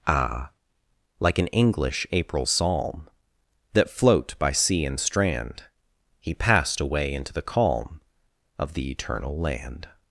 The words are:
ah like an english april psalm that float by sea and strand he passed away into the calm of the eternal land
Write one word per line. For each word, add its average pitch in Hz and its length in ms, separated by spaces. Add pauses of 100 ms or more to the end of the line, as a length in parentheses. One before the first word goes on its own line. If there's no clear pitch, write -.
ah 64 440 (680)
like 87 180
an 90 100
english 98 640
april 80 340
psalm 80 600 (680)
that 104 160
float 113 500
by 71 120
sea 82 340
and 67 140
strand 69 640 (560)
he 82 140
passed - 480
away 71 320
into 69 180
the 80 100
calm 78 600 (560)
of 78 160
the 67 160
eternal 65 480
land 69 500 (240)